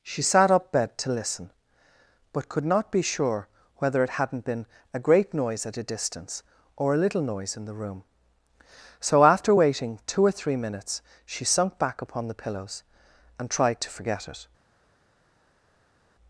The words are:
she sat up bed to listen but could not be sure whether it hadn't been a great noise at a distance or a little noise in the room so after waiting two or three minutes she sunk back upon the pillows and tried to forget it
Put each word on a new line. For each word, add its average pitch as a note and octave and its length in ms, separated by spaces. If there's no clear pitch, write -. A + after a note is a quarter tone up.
she - 180
sat F#3+ 300
up F3+ 200
bed A#2 280
to C3 120
listen G#2 400
but C#3 160
could C#3+ 160
not F#3+ 260
be F#3+ 100
sure A#2+ 460
whether C3+ 260
it B2+ 80
hadn't C3 340
been A#2 200
a B2+ 60
great E3 340
noise A#2+ 320
at A2 120
a A#2 60
distance - 600
or C#3 180
a D3 40
little F#3+ 240
noise G2+ 360
in A2 80
the G#2+ 80
room G2+ 300
so D3 240
after F#3 320
waiting C#3 520
two G3 200
or G3 60
three C#3+ 240
minutes G#2+ 460
she - 200
sunk F3+ 320
back C3+ 240
upon A#2 260
the A2+ 60
pillows G2+ 500
and - 120
tried A#2+ 320
to - 80
forget G2+ 380
it - 200